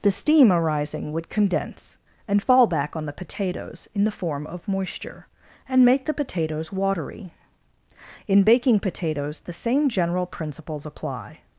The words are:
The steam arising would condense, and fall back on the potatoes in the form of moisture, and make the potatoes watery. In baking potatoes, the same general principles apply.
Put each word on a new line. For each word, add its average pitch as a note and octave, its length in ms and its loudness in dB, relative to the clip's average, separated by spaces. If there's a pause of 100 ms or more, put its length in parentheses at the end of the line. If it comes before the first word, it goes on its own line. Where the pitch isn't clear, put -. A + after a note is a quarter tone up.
The G3+ 80 4
steam C#4+ 440 4
arising D3+ 580 -2
would D#3+ 180 -6
condense, F3 680 -2 (300)
and G3+ 140 2
fall B3+ 280 4
back D3+ 300 -2
on D#3 80 -4
the D3 80 -6
potatoes - 800 -6
in G3+ 100 2
the G#3+ 60 2
form D3+ 360 -4
of E3 200 -10
moisture, - 600 -6 (420)
and B3+ 160 6
make C4 200 4
the D4+ 80 -2
potatoes D#3+ 600 -4
watery. F#3 580 -4 (960)
In G3+ 160 6
baking A3+ 380 4
potatoes, D#3 600 -4
the - 120 -12
same C4+ 360 0
general F3+ 380 0
principles D3+ 580 -8
apply. B2+ 540 -8 (200)